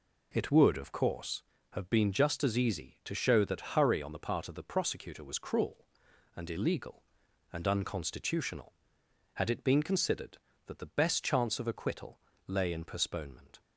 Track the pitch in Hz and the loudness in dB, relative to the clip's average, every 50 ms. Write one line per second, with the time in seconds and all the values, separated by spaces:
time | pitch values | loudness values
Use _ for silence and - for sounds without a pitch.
0 | _ _ _ _ _ _ - 113 - - 139 160 147 98 76 69 67 - - - | _ _ _ _ _ _ -2 -2 0 4 8 8 8 8 6 2 -6 -8 -2 0
1 | - 110 69 64 - - - - _ _ _ _ _ _ - 101 92 - 117 113 | 0 0 0 -2 -8 -8 -8 -10 _ _ _ _ _ _ -8 -8 -2 2 4 4
2 | 107 101 98 - 139 147 - - - 123 107 123 127 117 95 - 65 65 _ _ | 4 4 4 2 2 2 2 0 0 0 2 2 2 2 0 -2 -8 -14 _ _
3 | _ - 101 - - 131 123 110 104 - 95 - - - - 156 147 127 101 78 | _ -8 -6 -2 2 4 6 6 4 2 -2 -6 -6 0 2 4 4 4 2 0
4 | 71 73 76 - - - 98 90 - - 80 82 78 - - 190 175 - - - | -2 -6 -8 -8 -4 -2 -2 -2 -4 -6 -10 -12 -12 -4 -4 -2 -2 -2 -6 -6
5 | - 85 76 - 76 69 69 - - - - 233 160 - - - _ _ _ _ | -10 -12 -10 -10 -10 -8 -8 -8 -4 -2 0 0 0 0 -4 -14 _ _ _ _
6 | _ _ _ _ _ _ _ - 87 82 82 87 107 160 190 - - - - - | _ _ _ _ _ _ _ -10 -6 -4 -4 0 0 0 0 0 -4 -10 -14 -14
7 | _ _ _ _ _ _ _ _ _ _ - 85 85 98 101 101 98 - - 92 | _ _ _ _ _ _ _ _ _ _ -8 -2 2 2 2 2 0 -2 -4 -4
8 | 82 - - 90 - - - 170 - - - 73 - - _ _ _ _ _ _ | -4 -4 -8 -6 -4 -2 -2 -2 -2 -4 -8 -10 -12 -14 _ _ _ _ _ _
9 | _ _ _ _ _ _ _ - 98 104 120 - _ 131 135 147 147 - 190 175 | _ _ _ _ _ _ _ -2 0 0 0 0 _ 2 4 4 2 2 0 0
10 | - - 101 - 62 - - - _ _ _ _ _ - 87 - - 78 _ - | 2 0 -2 -2 -2 -14 -14 -20 _ _ _ _ _ -12 -10 -10 -10 -4 _ 0
11 | 156 170 - - - - 151 131 120 113 - - 117 117 113 - - - 123 - | 2 2 0 -2 0 0 2 2 2 0 -2 -2 -2 -4 -4 -2 -4 -4 -4 -4
12 | - - - _ _ _ _ _ _ - 98 98 95 90 85 80 82 - - 90 | -8 -12 -12 _ _ _ _ _ _ -2 0 2 2 2 0 -2 -4 -6 -4 -4
13 | - - - 82 76 69 65 60 - - - - _ _ _ | -4 -2 -2 -6 -6 -8 -12 -16 -20 -20 -20 -20 _ _ _